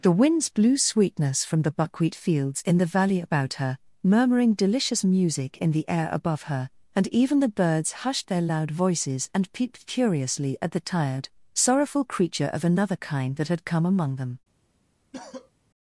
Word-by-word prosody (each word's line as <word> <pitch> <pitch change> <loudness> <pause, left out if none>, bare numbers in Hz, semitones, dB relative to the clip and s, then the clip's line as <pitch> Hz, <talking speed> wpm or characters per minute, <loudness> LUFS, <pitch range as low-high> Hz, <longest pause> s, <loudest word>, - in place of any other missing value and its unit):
The 190 - +5
winds 285 - +4
blew 235 +6 +3
sweetness 175 - +2
from 165 -1 0
the 155 - 0
buckwheat 160 +2 -2
fields 140 -6 -2
in 175 -2 +4
the 185 - +2
valley 190 +1 +1
about 150 -6 -2
her, 130 -1 -4 0.2
murmuring 240 +3 +4
delicious 220 +3 +1
music 170 -8 0
in 165 -2 +1
the 155 0 -2
air 165 -2 -1
above 155 -2 -3
her, 135 -4 -6 0.2
and 195 -1 +3
even 270 +4 +3
the 265 -6 +1
birds 160 -4 +1
hushed 260 +2 -2
their 185 -4 -1
loud 155 -2 -2
voices 155 -6 -1
and 195 0 -2
peeped 250 -1 -6
curiously 145 - -1
at 180 - -4
the 180 - -3
tired, 140 -7 -3 0.2
sorrowful 280 +2 +3
creature 165 - -2
of 155 - -6
another 185 +3 +2
kind 135 -5 -5
that 155 +3 -4
had 170 -1 -2
come 170 -1 0
among 175 -7 0
them. 130 -1 -8
175 Hz, 170 wpm, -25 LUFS, 150-200 Hz, 0.2 s, The